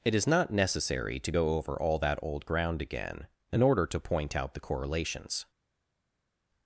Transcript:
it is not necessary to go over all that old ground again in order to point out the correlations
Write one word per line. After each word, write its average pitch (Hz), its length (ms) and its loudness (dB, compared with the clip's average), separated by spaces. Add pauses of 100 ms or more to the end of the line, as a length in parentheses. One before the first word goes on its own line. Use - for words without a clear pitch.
it 110 120 2
is 104 100 4
not 165 260 2
necessary 69 680 0
to - 120 -4
go 80 280 2
over 73 180 -4
all 80 240 0
that 73 220 0
old 73 240 -4
ground 82 360 0
again 50 460 -8 (240)
in 117 100 4
order 123 260 6
to - 120 -4
point 76 360 -2
out 67 180 -2
the - 80 -8
correlations - 840 -4 (1200)